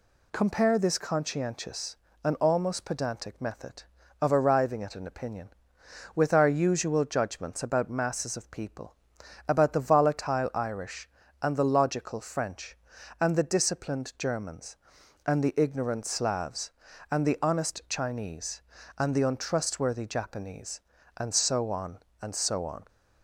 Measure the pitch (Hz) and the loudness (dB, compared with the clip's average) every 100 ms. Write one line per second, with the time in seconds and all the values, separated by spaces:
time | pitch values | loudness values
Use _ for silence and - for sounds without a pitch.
0 | _ _ _ - 208 - 220 226 185 - | _ _ _ -2 0 4 4 4 2 0
1 | - 156 151 147 120 117 - - - - | -2 -4 -2 -4 -6 -6 -12 -10 -10 -12
2 | _ _ 151 151 156 170 180 175 - 156 | _ _ -2 2 2 4 0 -4 -6 -4
3 | 131 117 107 - 123 - 127 - - _ | -4 -4 -10 -6 -6 -6 -14 -14 -20 _
4 | _ _ 147 143 135 135 131 120 101 98 | _ _ 4 4 6 4 2 -2 -8 -8
5 | 92 - 120 104 92 _ _ _ - - | -12 -10 -10 -10 -14 _ _ _ -20 -20
6 | - - 156 160 147 147 175 175 165 151 | -8 0 4 6 6 6 2 2 2 0
7 | 143 135 110 - 85 - 123 127 120 127 | 2 0 0 -2 -10 -8 0 0 0 -4
8 | 123 - 123 117 - - 107 - - _ | -4 -4 -8 -10 -10 -10 -10 -10 -16 _
9 | _ _ - - - 147 151 151 127 151 | _ _ -20 -12 0 4 4 2 6 6
10 | 151 147 - 131 131 - 113 101 90 - | 6 2 -2 -2 0 -2 -4 -4 -8 -12
11 | - _ _ _ 143 139 139 139 135 123 | -16 _ _ _ -2 2 4 6 4 0
12 | - 113 - - 107 92 - - _ - | -6 -10 -6 -4 -4 -6 -16 -18 _ -20
13 | - - 165 165 147 185 - 170 - 135 | -20 0 2 4 4 2 2 -2 -4 -4
14 | 131 - 139 117 98 82 - - _ - | -6 -4 -2 -2 -6 -12 -16 -20 _ -20
15 | - _ - 147 139 - 151 135 120 113 | -20 _ 0 2 2 2 2 0 -2 -2
16 | 107 - 117 95 78 - - _ - - | -4 -2 0 0 -4 -6 -12 _ -20 -20
17 | - 151 147 - 156 165 156 - _ - | -4 0 2 2 2 0 -2 -8 _ -4
18 | 127 120 98 80 - - _ - - - | -4 -4 -8 -8 -10 -12 _ -20 -20 -2
19 | 143 139 135 131 - 165 - - 131 120 | 0 2 2 0 -2 -2 -2 0 -2 -2
20 | 110 120 107 107 95 98 107 - _ _ | -4 -4 -4 -10 -10 -12 -12 -14 _ _
21 | _ - 120 - - 127 113 95 92 92 | _ -10 -2 0 2 0 0 -4 -6 -12
22 | _ _ 107 95 - 101 82 - - _ | _ _ -10 -4 -2 -2 -4 -8 -16 _
23 | _ _ | _ _